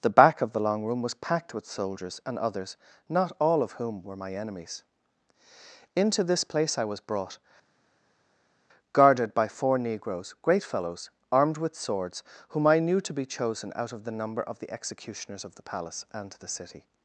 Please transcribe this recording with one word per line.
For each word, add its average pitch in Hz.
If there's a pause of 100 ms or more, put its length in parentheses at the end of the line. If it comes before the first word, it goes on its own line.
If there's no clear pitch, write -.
The 120
back 139
of 117
the 113
long 107
room 120
was 120
packed -
with 110
soldiers 95
and 127
others, 98 (320)
not 175
all 156
of 110
whom 110
were 98
my 95
enemies. 98 (1120)
Into 202
this 175
place 156
I 120
was 104
brought, 98 (1600)
guarded 131
by 110
four 131
negroes, 110
great 185
fellows 87 (200)
armed 147
with 160
swords 95 (260)
whom 151
I 156
knew 175
to 175
be 139
chosen 113
out 113
of 110
the 117
number 110
of -
the -
executioners -
of 95
the -
palace 85
and 101
the -
city. - (200)